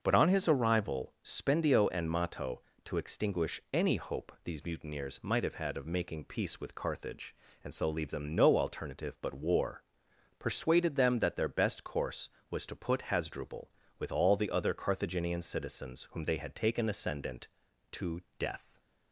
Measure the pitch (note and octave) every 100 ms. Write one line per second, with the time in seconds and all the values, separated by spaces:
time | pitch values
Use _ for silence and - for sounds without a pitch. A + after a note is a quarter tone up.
0 | G2 G2 D#3+ F#3+ F3+ C#3 A2+ A2+ G#2 C2+
1 | - _ - - - D#3 D#3 B2 G#2 F2
2 | E2 E2+ F2 - C2 B1 _ _ - F2
3 | - - G#2 F2+ D#2+ - _ D3 F#3+ G2+
4 | - C#2+ - - - D#2 E2+ E2 D#2 D2
5 | C#2 - F#2+ A#2 E2 - D#2 C#2+ C#2 F2
6 | E2+ D#2+ C#2+ - F#2 - C2+ - E2+ D2+
7 | A#1+ A1+ - _ - - D#2 - D#2+ D#2
8 | D2+ D2+ D2 E2+ D3 G#2+ C#2 - D2 C2+
9 | D2+ - C#2 C#2 D#2 E2+ A#1 - _ _
10 | _ _ _ _ A#2 - - E3+ E3+ C3+
11 | B2+ B2 F#2+ - D#2 - G2+ - - E2+
12 | C#2 - - _ _ E2 - - - B2+
13 | - F#2+ E2 C#2 C2 A1 - _ _ _
14 | - D2+ F2+ G2+ G#2 F2+ F#2+ F2 - F#2+
15 | F#2 F2+ E2+ F2 E2 E2 C#2+ - C2+ B1+
16 | - F2+ D#2 D#2+ D2+ - A2 A2+ A2 G2+
17 | - D2 C2+ B1 - _ _ _ _ -
18 | F#2 E2 _ _ - - - _ _ _
19 | _